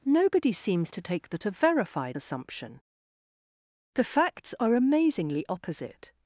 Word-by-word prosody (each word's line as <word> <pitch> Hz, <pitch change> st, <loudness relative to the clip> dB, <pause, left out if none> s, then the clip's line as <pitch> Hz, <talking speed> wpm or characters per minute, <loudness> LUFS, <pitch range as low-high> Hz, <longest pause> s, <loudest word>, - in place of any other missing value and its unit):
Nobody 320 Hz, +1 st, +4 dB
seems 175 Hz, -3 st, -1 dB
to 195 Hz, -, -8 dB
take 175 Hz, -2 st, -6 dB
the 170 Hz, -, -6 dB
to 210 Hz, -, -2 dB
verify 195 Hz, -, +1 dB
assumption. 135 Hz, -2 st, -4 dB, 1.1 s
The 255 Hz, -, +2 dB
facts 315 Hz, +8 st, +1 dB
are 230 Hz, 0 st, +3 dB
amazingly 250 Hz, -, +2 dB
opposite. 185 Hz, -, -8 dB
220 Hz, 125 wpm, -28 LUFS, -, 1.1 s, Nobody